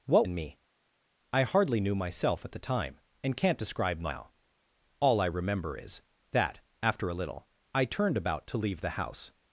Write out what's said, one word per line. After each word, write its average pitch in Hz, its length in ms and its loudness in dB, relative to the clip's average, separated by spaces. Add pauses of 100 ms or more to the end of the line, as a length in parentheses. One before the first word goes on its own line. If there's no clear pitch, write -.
What 196 180 6
in 90 140 0
me 78 220 -6 (720)
I 131 100 4
hardly 135 380 2
knew 98 160 2
myself 92 500 0
at - 60 -10
the - 80 -10
time, 95 400 -4 (240)
and 135 120 -2
can't 185 220 2
describe 92 420 -2
now. 71 300 -6 (720)
All 123 200 4
I 92 60 4
remember 87 500 -2
is, - 280 -8 (260)
that, 101 300 2 (240)
after 110 260 0
a 87 60 -2
little, 87 320 -6 (260)
I 135 120 2
turned 185 320 0
about 82 300 -2
to 120 120 -2
leave 101 220 -2
the 90 80 -2
house. - 440 -6 (180)